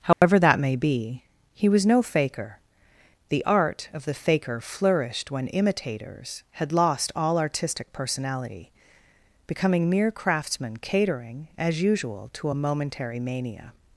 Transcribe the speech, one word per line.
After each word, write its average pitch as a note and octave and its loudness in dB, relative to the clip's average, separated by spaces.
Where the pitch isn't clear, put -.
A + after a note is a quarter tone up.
However F3+ 6
that D#3+ 6
may C3+ 2
be, B2+ -2
he - 2
was G3+ 4
no A#3+ 6
faker; C3+ -4
the D3 0
art F#3 2
of D3+ -10
the D3 -4
faker C3+ 0
flourished E3 0
when C3 -4
imitators B2 -4
had D3+ -4
lost E3+ 2
all E3 0
artistic - -4
personality, B2+ -6
becoming F3 2
mere G#3 4
craftsmen D3 -4
catering D3 -2
as E3 0
usual B2+ 0
to - -4
a C#3+ 0
momentary C#3+ -2
mania. B2 -6